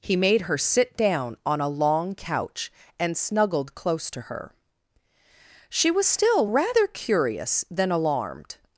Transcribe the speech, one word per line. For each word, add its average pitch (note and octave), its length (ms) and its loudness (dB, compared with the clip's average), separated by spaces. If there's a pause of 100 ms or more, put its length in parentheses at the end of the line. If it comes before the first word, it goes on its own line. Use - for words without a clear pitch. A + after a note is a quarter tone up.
He G3 140 0
made F#3+ 260 4
her D#3+ 160 -2
sit - 400 0
down D3+ 480 0
on D3 160 0
a C#3+ 80 0
long D#3 460 0
couch - 560 -6 (280)
and E3+ 160 -2
snuggled F3+ 600 0
close E3 360 -4
to B2 100 -10
her. - 340 -10 (1120)
She - 220 2
was G4 160 2
still G#4 400 2
rather F#4 420 2
curious B2+ 840 -2
than F#3 220 -2
alarmed. C3 680 -2 (200)